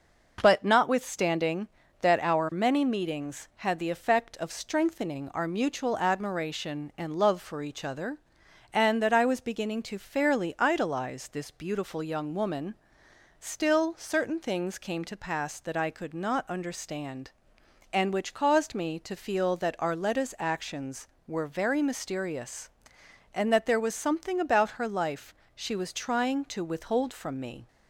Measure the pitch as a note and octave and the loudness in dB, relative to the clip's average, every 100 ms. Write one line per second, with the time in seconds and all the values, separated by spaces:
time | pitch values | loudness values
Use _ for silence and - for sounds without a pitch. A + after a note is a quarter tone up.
0 | _ _ _ - G#3 F#3+ F#3+ A3+ A#3+ B3+ | _ _ _ 6 6 8 6 4 6 0
1 | - - F3 E3 D#3+ E3 G#3+ _ _ _ | -2 0 2 2 0 0 -6 _ _ _
2 | F3+ E3+ E3+ D#3+ D#3+ E3+ A#3 C#4+ C#4 G#3+ | 4 4 4 2 2 2 2 4 2 0
3 | E3+ D3+ C#3+ - - _ G3+ E3+ E3+ E3+ | -2 -4 -6 -10 -16 _ -2 -2 -2 -2
4 | - A#3 A#3 - E3+ - - D#4 D#4+ - | 2 2 2 -10 -8 -8 -2 2 2 0
5 | F3+ C#3 C#3 - E3+ F#3+ C4+ - B3+ - | -6 -4 -6 -4 -2 0 0 0 -2 2
6 | F#3 F#3+ G3+ F3+ D#3 - E3 D3 D3 - | 2 2 0 -2 -4 -4 -6 -6 -8 -8
7 | E3 D#3 G#3 F3+ - D3+ D3 - D3 C3+ | -6 4 4 4 -6 -8 -8 -6 -8 -6
8 | G3 D4+ _ _ - - - A3 A3 A3+ | -6 -8 _ _ -20 -20 -2 2 4 4
9 | G#3+ A#3 B3 B3+ A#3 A3 G#3+ A3 - G3+ | 4 4 4 2 -2 -4 -4 -4 -6 -10
10 | - C#4 D4 C4 F3 - C4 E4+ G3 C3+ | -4 0 4 4 0 2 2 2 0 0
11 | B2+ B2+ - D3 C#3+ _ E3 G3+ F#3 D#3+ | -4 -8 -8 -10 -10 _ -4 -4 -2 -4
12 | D#3+ D#3 D3+ F3 G#3+ D3 E3+ - _ _ | -2 -2 -2 -2 -2 -2 -6 -10 _ _
13 | - - _ _ - - D#4 D#4 D#4+ E4+ | -20 -20 _ _ -12 -2 4 4 2 -4
14 | - D#4+ - D#4+ A#3+ F3+ F3+ - - E3+ | -2 -2 0 -4 -2 -2 -2 -6 -6 -6
15 | E3+ G#3 - D#3+ D3 - - D#3+ D#3+ - | -6 -10 -6 -4 -4 -6 -6 -2 -2 -4
16 | D#3+ D#3+ G3 C4 - F3+ F3 E3+ - D3 | -10 -6 -2 -2 -2 -6 -6 -10 -10 -8
17 | C#3+ C3 C3+ _ _ _ _ _ _ F#3+ | -8 -10 -14 _ _ _ _ _ _ 0
18 | G3 F#3+ F#3+ - C#4+ D4+ D4+ G#3+ E3 D#3+ | 2 0 -4 0 4 4 2 -4 -4 -6
19 | - F#3 - F#3+ F#3 F3+ F3 - E3+ E3 | -8 -10 -4 0 2 2 0 0 -2 0
20 | G3 A#3+ C4 - E3 D#3+ - D3 C3+ C3+ | 0 0 -2 -2 -2 -2 -4 -8 -8 -10
21 | - _ - D#3+ D3+ E3 G#3 C#4+ C#4+ B3 | -16 _ -6 -4 -4 -2 0 2 0 -2
22 | - F#3+ F#3+ D3 A#2+ - - _ - - | -4 -4 -2 -6 -8 -12 -16 _ -20 -20
23 | - - _ - G#3+ A3 A3 A3+ A3+ A3 | -20 -20 _ -2 4 4 4 2 2 -2
24 | D4 D#4+ - F4+ D#4+ A3 G#3+ - A#3 G3 | 0 0 0 0 4 4 4 0 -2 0
25 | D#3+ C#3+ - _ _ - - G3+ F3+ - | -2 -2 -12 _ _ -12 -4 -2 -2 -6
26 | - A#3+ B3 C#4 C#4 G#3+ E3 E3 - A3+ | -2 0 2 0 -4 -6 -4 -6 0 0
27 | C4 - D#3+ C3+ B2+ C3+ A#2+ _ | 0 -6 -8 -6 -8 -10 -16 _